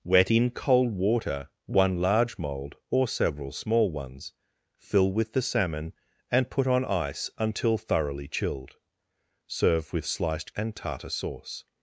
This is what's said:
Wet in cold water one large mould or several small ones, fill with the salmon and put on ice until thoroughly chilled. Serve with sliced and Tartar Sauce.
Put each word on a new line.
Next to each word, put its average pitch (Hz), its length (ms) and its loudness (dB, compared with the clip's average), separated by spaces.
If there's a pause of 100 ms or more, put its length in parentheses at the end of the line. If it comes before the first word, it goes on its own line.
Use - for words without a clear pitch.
Wet 92 280 6
in 117 180 4
cold 127 440 2
water 92 560 -2 (180)
one 95 340 4
large 107 380 0
mould 71 360 -6 (140)
or 131 180 0
several 73 440 -2
small 107 400 0
ones, 69 420 -8 (440)
fill 95 360 2
with 110 200 -2
the 127 100 0
salmon 82 500 -2 (380)
and 127 180 2
put 131 160 0
on 127 180 2
ice 82 540 -2
until 110 400 0
thoroughly 73 500 -2
chilled. 71 500 -4 (680)
Serve 82 480 2
with 82 120 -2
sliced 80 500 -4
and 107 200 -4
Tartar 71 340 -6
Sauce. - 540 -8 (200)